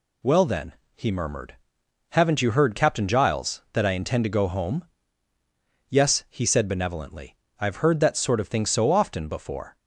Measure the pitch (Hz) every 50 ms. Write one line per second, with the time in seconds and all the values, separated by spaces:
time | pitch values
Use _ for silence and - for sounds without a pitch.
0 | _ _ _ _ - 120 151 180 190 135 101 78 71 78 - _ _ _ _ -
1 | - 117 98 90 82 76 73 67 64 - - - _ _ _ _ _ _ _ _
2 | _ _ - 165 170 165 156 131 123 117 104 139 147 123 101 - 151 156 - 120
3 | 104 92 110 127 139 101 76 67 62 - - - _ _ - 117 104 98 95 92
4 | 95 - 127 120 110 107 101 107 101 90 87 98 87 85 135 175 - _ _ _
5 | _ _ _ _ _ _ _ _ _ _ _ _ _ _ _ _ _ _ 127 135
6 | 143 143 - - - _ _ - 123 - - 127 107 95 98 90 90 87 85 80
7 | 71 - - 80 67 - _ _ _ _ _ _ 104 104 92 - - 160 170 151
8 | 156 143 - - - - 123 107 98 - - 110 107 - - 120 110 131 175 202
9 | 202 - - 90 78 76 82 78 - - 71 67 - - _ _ _